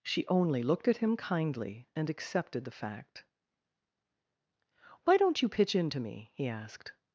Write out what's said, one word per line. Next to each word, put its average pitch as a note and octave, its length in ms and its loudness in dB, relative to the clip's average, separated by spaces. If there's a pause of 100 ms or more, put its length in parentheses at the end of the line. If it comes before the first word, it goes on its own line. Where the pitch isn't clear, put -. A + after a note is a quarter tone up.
She - 240 -2
only E3+ 360 4
looked D3 260 2
at A#3 100 2
him A3+ 180 2
kindly B2 800 -4
and D#3 140 -2
accepted - 540 -4
the A#2+ 80 -10
fact. - 520 -12 (1800)
"Why F#4 140 6
don't F#4+ 240 4
you A#3+ 60 2
pitch G3 280 2
into D#3 240 0
me?" A2 340 -10
he C#3 140 -4
asked. A2 440 -10 (240)